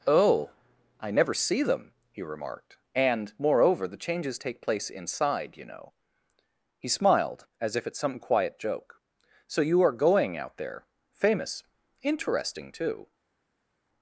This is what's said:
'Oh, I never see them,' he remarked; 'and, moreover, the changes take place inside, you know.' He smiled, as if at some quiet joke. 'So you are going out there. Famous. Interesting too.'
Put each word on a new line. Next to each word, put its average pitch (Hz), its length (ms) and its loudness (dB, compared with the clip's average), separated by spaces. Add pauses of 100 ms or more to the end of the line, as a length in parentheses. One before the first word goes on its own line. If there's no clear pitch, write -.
'Oh, 147 420 4 (500)
I 107 120 -6
never 131 220 2
see 214 280 -2
them,' 95 320 -2 (180)
he 101 120 -10
remarked; 76 540 -10 (180)
'and, 120 420 0
moreover, 139 500 2
the 95 160 -12
changes 170 360 -4
take 123 240 -8
place 107 280 -2
inside, 92 680 -4
you 67 80 -14
know.' 50 260 -18 (840)
He 131 100 -10
smiled, 104 600 2 (120)
as 113 160 -2
if 117 100 -2
at - 120 -8
some 135 200 -4
quiet 98 400 0
joke. - 440 -8 (440)
'So - 140 -4
you 170 220 4
are 160 100 6
going 127 460 2
out 65 180 -8
there. 62 300 -8 (260)
Famous. - 520 -2 (380)
Interesting 160 680 -4
too.' 58 380 -6 (920)